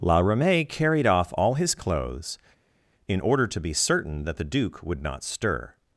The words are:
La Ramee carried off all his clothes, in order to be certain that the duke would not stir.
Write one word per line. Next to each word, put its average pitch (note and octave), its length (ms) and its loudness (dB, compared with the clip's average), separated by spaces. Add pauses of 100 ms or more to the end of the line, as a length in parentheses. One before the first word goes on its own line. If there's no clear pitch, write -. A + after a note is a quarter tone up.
La E2+ 140 4
Ramee C#3 480 4
carried D#3 400 0
off F#2 320 4
all G#2+ 160 2
his D#3+ 220 0
clothes, C#2 640 -4 (680)
in F#2+ 100 2
order B2 260 4
to - 140 -6
be D#2+ 140 -4
certain D2+ 500 -2
that D#2+ 140 -4
the E2+ 80 -4
duke G2 400 -4
would D#2+ 180 -4
not C#2+ 220 -6
stir. C#2 500 -4 (220)